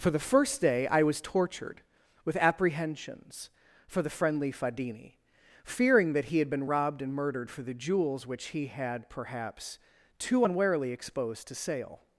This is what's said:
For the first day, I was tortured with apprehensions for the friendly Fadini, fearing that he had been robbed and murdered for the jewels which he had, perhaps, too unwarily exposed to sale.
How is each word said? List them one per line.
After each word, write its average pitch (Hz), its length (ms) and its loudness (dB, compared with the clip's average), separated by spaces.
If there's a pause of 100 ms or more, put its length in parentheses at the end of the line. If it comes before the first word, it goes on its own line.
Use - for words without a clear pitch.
For 185 80 2
the 151 80 2
first 269 440 4
day, 131 260 4
I 156 160 6
was 151 180 2
tortured - 640 -2 (420)
with 160 120 -2
apprehensions 165 1120 0 (360)
for - 140 -2
the 147 80 -2
friendly 151 420 0
Fadini, 123 680 -6 (460)
fearing 240 500 4
that 139 120 2
he 160 140 2
had 147 100 2
been 139 180 -2
robbed 147 360 -2
and 135 120 -6
murdered 135 360 -4
for 135 140 -12
the 123 100 -6
jewels 135 520 -2
which 123 260 -8
he 147 160 -4
had, 120 420 -8
perhaps, 117 680 -10 (400)
too 247 280 2
unwarily 180 500 2
exposed 120 560 -6
to 131 80 -14
sale. 120 520 -8 (120)